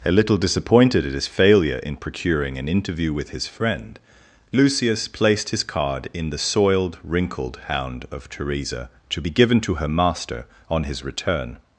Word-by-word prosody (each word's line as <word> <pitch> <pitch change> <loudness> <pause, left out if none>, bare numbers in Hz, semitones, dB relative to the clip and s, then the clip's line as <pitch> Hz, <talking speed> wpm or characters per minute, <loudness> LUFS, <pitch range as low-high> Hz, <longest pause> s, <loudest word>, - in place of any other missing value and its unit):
A 85 - +1
little 110 +3 +4
disappointed 120 - +4
at 70 - -5
his 70 - -2
failure 95 -5 +5
in 75 -1 -7
procuring 70 -6 -3
an 70 +3 -6
interview 85 -3 -1
with 75 -2 -5
his - - -5
friend, - - -4 0.5
Lucius 125 -4 +3
placed 110 -2 +1
his - - 0
card 70 -1 -4
in 80 -2 -5
the 75 - -7
soiled, 95 -4 +2
wrinkled 85 -7 -4
hound 65 -2 -5
of - - -12
Teresa, 70 -4 -6 0.2
to - - -2
be 85 - -4
given 120 +8 +5
to 100 -4 -2
her 75 -2 -4
master 80 -6 -1 0.2
on 80 -1 -1
his 70 -1 -7
return. 65 -2 -4
85 Hz, 170 wpm, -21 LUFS, 70-105 Hz, 0.5 s, failure